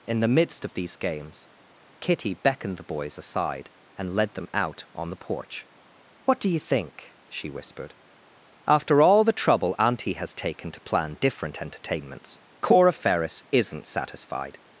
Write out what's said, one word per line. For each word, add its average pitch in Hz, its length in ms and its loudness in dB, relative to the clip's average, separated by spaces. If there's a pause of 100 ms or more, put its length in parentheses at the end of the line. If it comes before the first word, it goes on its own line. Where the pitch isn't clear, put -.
In 113 120 0
the 113 80 4
midst 127 380 2
of 98 80 -8
these 90 220 -4
games 76 520 -6 (520)
Kitty 160 340 -2
beckoned 107 440 -2
the 90 140 -12
boys 73 260 -4
aside 78 520 -4 (280)
and 92 180 -6
led 107 180 0
them 82 200 -8
out 90 320 -4 (100)
on 82 160 -6
the 92 120 -12
porch." - 440 -8 (580)
What 262 140 2
do 202 100 0
you 170 100 0
think?" - 580 -4 (120)
she - 220 -8
whispered." 69 420 -10 (760)
After 147 320 4
all 190 240 8
the 220 160 2
trouble 95 380 2
auntie 110 400 0
has - 160 -6
taken 82 380 -6
to - 100 -16
plan 78 380 -2
different 82 420 -2
entertainments, - 800 -8 (220)
Cora 180 320 6
Ferris 85 580 0
isn't 110 340 2
satisfied. 69 720 -6 (240)